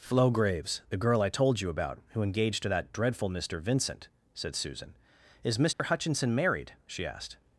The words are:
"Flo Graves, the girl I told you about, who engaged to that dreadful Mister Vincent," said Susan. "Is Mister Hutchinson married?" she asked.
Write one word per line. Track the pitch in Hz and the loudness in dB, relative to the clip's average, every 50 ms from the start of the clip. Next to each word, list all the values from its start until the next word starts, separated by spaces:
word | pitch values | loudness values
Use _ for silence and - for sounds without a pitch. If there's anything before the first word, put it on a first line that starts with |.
"Flo | - - 123 127 127 127 | -4 2 4 6 6 6
Graves, | 120 110 110 101 92 80 - - - - - - | 6 4 4 2 2 0 -4 -6 -8 -8 -6 -6
the | - | -4
girl | 92 101 117 120 110 | 0 2 4 4 4
I | 101 98 | 2 0
told | - - 135 135 127 101 | 2 4 4 4 4 2
you | 98 90 | -2 -2
about, | 78 82 82 71 65 - _ _ - | -2 -2 -2 -4 -4 -10 _ _ -2
who | 113 104 | 0 0
engaged | 98 92 107 110 110 104 - - | 0 2 2 0 0 0 -2 0
to | 104 | 0
that | 95 87 78 - - | 0 0 0 -2 -4
dreadful | 107 113 127 117 - 107 | -2 0 0 0 -2 -4
Mister | 95 92 87 - - - 82 | -2 -2 -4 -4 -4 -6 -4
Vincent," | 80 110 131 131 - - - - - - _ _ _ _ _ | 0 0 0 2 0 -2 -6 -10 -16 -20 _ _ _ _ _
said | - - 85 69 | -8 -8 -6 -6
Susan. | - - 73 65 - - - - _ _ _ _ _ - - - _ - | -6 -8 -8 -8 -10 -14 -16 -16 _ _ _ _ _ -20 -20 -20 _ -4
"Is | 120 113 110 | -2 0 2
Mister | 147 160 - - - | 0 0 0 -2 0
Hutchinson | - 165 156 - 165 147 - 143 123 113 | 0 0 0 0 -2 -2 0 0 0 2
married?" | 127 170 185 123 76 62 - - _ _ | 2 0 0 -2 -2 -6 -12 -18 _ _
she | - - - 87 | -14 -8 -6 -6
asked. | 73 - - - - - _ _ _ _ | -6 -6 -10 -14 -14 -16 _ _ _ _